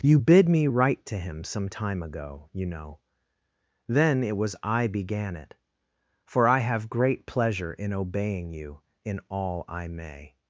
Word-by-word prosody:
You 150 +2 +8
bid 170 +5 +8
me 160 -3 +4
write 130 0 +2
to 105 - -6
him 85 -3 -8
some 100 -2 -4
time 100 -5 -5
ago, 75 -1 -12
you 95 -1 -5
know. 75 -3 -10 0.9
Then 140 0 +4
it 105 -2 -2
was 105 -1 -2
I 115 +2 +1
began 100 -2 -4
it: 75 - -18 0.7
for 120 -1 +4
I 130 +1 +6
have 115 -2 -2
great 130 +2 +1
pleasure 105 -9 -1
in 100 +2 -6
obeying 95 -2 -4
you 75 -3 -12 0.2
in 100 -2 -5
all 95 -3 -4
I 85 0 -7
may. 75 -4 -13
100 Hz, 165 wpm, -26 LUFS, 85-120 Hz, 0.9 s, You